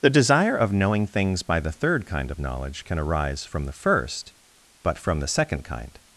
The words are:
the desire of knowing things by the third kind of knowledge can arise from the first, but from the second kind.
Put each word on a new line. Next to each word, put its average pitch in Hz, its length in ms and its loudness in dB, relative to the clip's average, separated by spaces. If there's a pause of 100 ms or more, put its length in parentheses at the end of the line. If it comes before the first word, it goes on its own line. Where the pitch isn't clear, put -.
the 135 80 6
desire 147 480 6
of 104 160 2
knowing 101 340 2
things 95 360 0
by 82 180 0
the 78 120 -2
third 147 340 -2
kind 71 260 -4
of 73 80 -6
knowledge 67 460 -6
can 82 160 -4
arise 73 440 -2
from 73 200 -6
the 69 80 -6
first, - 600 -2 (520)
but 82 120 0
from 80 240 0
the 71 80 -2
second 113 360 -2
kind. 60 340 -10 (180)